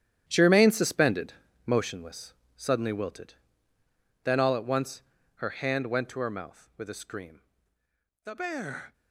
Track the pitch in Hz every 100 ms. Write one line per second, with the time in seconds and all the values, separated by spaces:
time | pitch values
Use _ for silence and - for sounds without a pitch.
0 | _ _ _ - 175 190 220 214 175 -
1 | 147 87 - - _ _ - 120 - 92
2 | 82 - - _ _ _ - 123 113 104
3 | 98 - 85 _ _ _ _ _ _ _
4 | _ _ - 131 131 123 117 131 135 -
5 | _ _ _ _ 110 - 139 135 123 123
6 | 123 135 120 101 85 - _ - 104 101
7 | - 107 87 80 _ _ _ _ _ _
8 | _ _ - 220 359 302 165 123 - _
9 | _